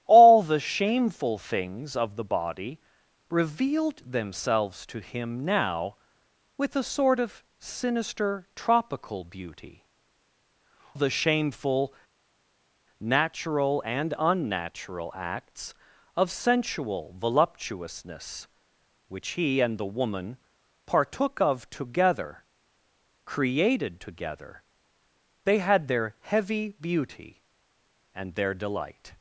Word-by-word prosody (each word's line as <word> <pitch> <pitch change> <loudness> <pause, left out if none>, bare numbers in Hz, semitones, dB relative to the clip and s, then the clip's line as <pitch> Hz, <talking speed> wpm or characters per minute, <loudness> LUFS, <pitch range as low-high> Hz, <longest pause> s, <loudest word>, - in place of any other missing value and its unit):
All 230 0 +13
the 155 -5 +1
shameful 210 - 0
things 100 - -5
of 115 -4 -2
the 115 - -5
body 95 - -4 0.5
revealed 265 - 0
themselves 110 -4 -2
to 115 - -9
him 120 +4 -7
now 200 +6 0 0.6
with 280 0 -2
a 275 - +1
sort 260 -1 +2
of 240 -3 -4 0.2
sinister, 210 -5 -3
tropical 230 - 0
beauty. 90 -2 -16 1.0
The 140 -1 0
shameful, 140 -3 +1 1.1
natural 145 +3 +1
and 145 +7 -2
unnatural 95 - -2
acts - - -8 0.4
of 185 0 +3
sensual 170 - -1
voluptuousness 95 - -2 0.6
which 95 0 -8
he 140 -6 +1
and 115 -3 +2
the 105 - -4
woman 105 0 -4 0.5
partook 275 0 0
of 130 -6 +1
together, 175 +7 0 0.8
created 150 - +1
together, - - -11 0.8
they 205 +1 +4
had 195 -6 +3
their 110 -4 -1
heavy 215 0 -1
beauty 165 -4 -5 0.7
and 95 -2 -10
their 100 -1 0
delight. 100 +1 -7
140 Hz, 95 wpm, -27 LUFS, -, 1.1 s, All